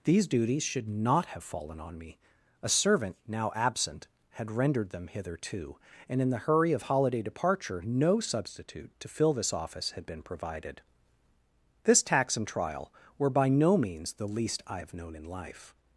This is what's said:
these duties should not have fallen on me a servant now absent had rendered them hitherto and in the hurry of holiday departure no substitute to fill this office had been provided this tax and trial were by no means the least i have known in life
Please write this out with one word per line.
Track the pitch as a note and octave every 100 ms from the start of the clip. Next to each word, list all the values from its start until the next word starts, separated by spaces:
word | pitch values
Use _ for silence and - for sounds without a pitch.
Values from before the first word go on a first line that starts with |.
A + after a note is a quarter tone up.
these | - F#3+ E3+
duties | B2 A2+ C#3+
should | - C3+ A2
not | G#2+ A2+ D3+ -
have | -
fallen | - F2 D2+ D#2+
on | D#2+ E2
me | D#2+ - _ _ _ _
a | A2+
servant | - G3 G3+ F#2 - -
now | A2 A2
absent | A2 B2 - - - - _ _
had | - A2
rendered | A2 C#3 B2+ G2
them | F2+ F2
hitherto | G#2+ F2+ E2 - G#2 C#2+ - _ - -
and | C3
in | B2+
the | A#2+ -
hurry | D#3 E3
of | C3+
holiday | - C3+ C3+ A#2+
departure | G#2 - F3 F#3+ - F#2
no | G2 B2 D#3+ A3
substitute | - A#2 - - - - - _
to | -
fill | - D#3
this | B2+ -
office | F#2 D#2+ D#2+ -
had | - E2+
been | E2
provided | - E2+ E2+ D#2+ D#2 C2+ _ _ _ _ _ _ _ _ _ _
this | - A#3
tax | - D3 B2+ -
and | G#2
trial | - E2 C#2+ - - - _
were | C#3
by | C3 C3+
no | C3+ D#3+ G3+
means | G#2 D#2+ D#2
the | - G#2
least | G#2+ A2 - -
i | F#2+
have | -
known | F2 E2+ D#2+
in |
life | D#2 F#2 F2 - - _ _